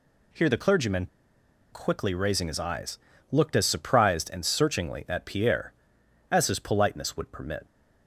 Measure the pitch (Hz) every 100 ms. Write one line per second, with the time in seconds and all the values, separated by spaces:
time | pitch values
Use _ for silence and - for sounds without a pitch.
0 | _ _ _ - 165 - - 196 120 92
1 | 90 _ _ _ _ _ _ - - 170
2 | 104 90 98 92 82 76 85 67 50 -
3 | _ - _ 139 151 113 - 92 - 123
4 | 104 85 - 90 - - 151 - 82 -
5 | - 87 - 98 117 78 - _ _ _
6 | _ _ _ 185 - 98 - 104 104 73
7 | 71 - 73 - 67 73 - _ _ _